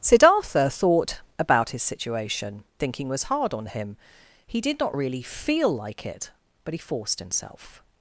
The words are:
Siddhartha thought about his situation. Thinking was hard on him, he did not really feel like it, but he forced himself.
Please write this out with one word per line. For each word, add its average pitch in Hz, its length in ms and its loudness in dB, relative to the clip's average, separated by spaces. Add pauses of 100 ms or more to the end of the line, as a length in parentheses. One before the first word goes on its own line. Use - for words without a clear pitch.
Siddhartha 247 680 6
thought - 480 2 (180)
about 123 320 2
his 123 140 -8
situation. 107 800 -6 (160)
Thinking 135 280 -4
was 135 160 -4
hard 277 300 -2
on 110 140 -8
him, 104 300 -8 (500)
he 233 140 -4
did 285 180 -2
not - 180 -2
really 131 280 -2
feel 294 520 0
like 107 300 -8
it, - 260 -10 (340)
but 165 100 -6
he 170 40 -8
forced - 400 -6
himself. - 640 -10 (180)